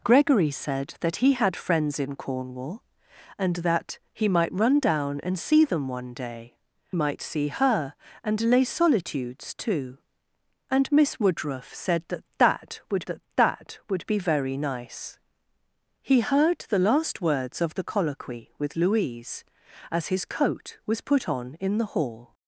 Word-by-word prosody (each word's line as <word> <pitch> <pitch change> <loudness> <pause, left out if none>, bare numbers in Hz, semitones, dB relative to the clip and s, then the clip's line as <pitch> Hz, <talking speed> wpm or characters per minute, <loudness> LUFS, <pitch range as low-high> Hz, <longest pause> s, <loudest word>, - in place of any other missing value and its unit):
Gregory 250 - +6
said 140 +1 -4
that 165 0 0
he 270 +2 +5
had 205 -8 +1
friends 155 -4 0
in 140 0 -3
Cornwall 130 - -6 0.6
and 185 -3 0
that 170 -1 -1
he 215 - +1
might 170 -4 +3
run 230 +9 +4
down 145 - 0
and 185 +1 -2
see 310 - +5
them 160 - -1
one 125 -1 -6
day 120 -1 -9 0.4
might 150 -4 -1
see 150 -1 -2
her 175 - +1 0.3
and 215 0 -1
Les 245 +3 +5
Solitudes, 170 - 0
too. 140 - -3 0.7
And 270 +1 +3
Miss 295 0 +5
Woodruff 150 - -1
said 170 -3 -1
that - - -6
that - - +2
would - - -2
that - - -7
that - - +1
would 190 -3 -3
be 210 -1 0
very 145 -7 0
nice. 130 -5 -6 0.8
He 265 -2 +4
heard 295 +8 +3
the 200 - -1
last 260 +13 +2
words 145 -6 -1
of 165 -2 -1
the 190 - -3
colloquy 140 - -4
with 145 +1 -4
Louise 170 - 0 0.5
as 170 -1 -2
his 185 0 -1
coat 455 - -2
was 220 +1 0
put 280 -2 +1
on 125 +3 -4
in 195 +3 -1
the 225 -4 -3
hall. 120 -5 -3
170 Hz, 155 wpm, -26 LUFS, 140-220 Hz, 0.8 s, Gregory